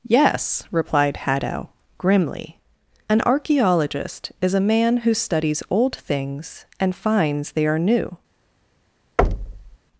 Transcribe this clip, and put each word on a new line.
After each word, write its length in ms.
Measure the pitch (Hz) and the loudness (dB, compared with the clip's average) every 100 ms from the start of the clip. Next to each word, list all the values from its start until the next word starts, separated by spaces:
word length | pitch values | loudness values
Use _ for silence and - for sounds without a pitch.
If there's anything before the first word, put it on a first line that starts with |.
| - | 2
"Yes," 560 | 240 302 - - - - | 4 4 2 -6 -8 -4
replied 440 | 170 160 147 143 139 - | -4 0 2 2 -2 -2
Haddow, 420 | 139 135 147 - _ _ _ | -2 -2 -6 -8 _ _ _
grimly. 600 | 185 196 151 50 - - _ _ _ _ - | 2 2 2 -4 -14 -18 _ _ _ _ 0
"An 140 | 220 | 0
archaeologist 1080 | - 285 - 294 202 175 147 143 - - - _ | 2 0 2 2 4 2 0 -4 -8 -10 -18 _
is 140 | 185 | 0
a 120 | 190 202 | 2 2
man 300 | 220 233 240 | 2 2 2
who 160 | 233 | 0
studies 480 | 220 - 160 156 151 - | 0 -2 -2 0 -4 -2
old 260 | 202 254 | 0 0
things 720 | - - 139 139 139 160 - - _ | -2 -6 -4 -4 -8 -12 -18 -20 _
and 160 | 190 | -4
finds 560 | 185 214 220 151 147 143 | -2 0 2 2 0 -4
they 160 | - 151 | -2 0
are 120 | 156 | 0
new." 380 | 175 233 - 170 _ _ _ _ _ _ _ _ _ - - - - - - - _ | 2 0 -2 -10 _ _ _ _ _ _ _ _ _ 0 0 -2 -8 -14 -20 -20 _